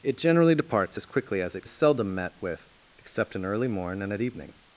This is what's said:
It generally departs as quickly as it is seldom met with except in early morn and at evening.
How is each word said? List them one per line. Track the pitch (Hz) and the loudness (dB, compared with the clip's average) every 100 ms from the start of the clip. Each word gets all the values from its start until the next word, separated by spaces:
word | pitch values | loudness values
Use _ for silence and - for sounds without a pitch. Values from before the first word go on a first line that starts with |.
It | 139 131 | -2 0
generally | 165 165 165 | 4 6 6
departs | 156 - 107 92 | 4 2 0 0
as | - | -4
quickly | - 135 - 98 | -4 -4 -2 -2
as | 90 | -2
it | 95 | -6
is | - | -10
seldom | - 151 135 101 | 2 2 2 -2
met | 92 90 - | -2 -6 -6
with | 92 80 - _ _ - | -8 -8 -12 _ _ -18
except | - - 107 | -8 -4 -4
in | 98 92 | -4 -4
early | 107 127 | -2 -2
morn | 101 90 95 | -2 -4 -6
and | 98 | -6
at | 104 | -4
evening. | 123 92 71 - _ | -4 -6 -16 -20 _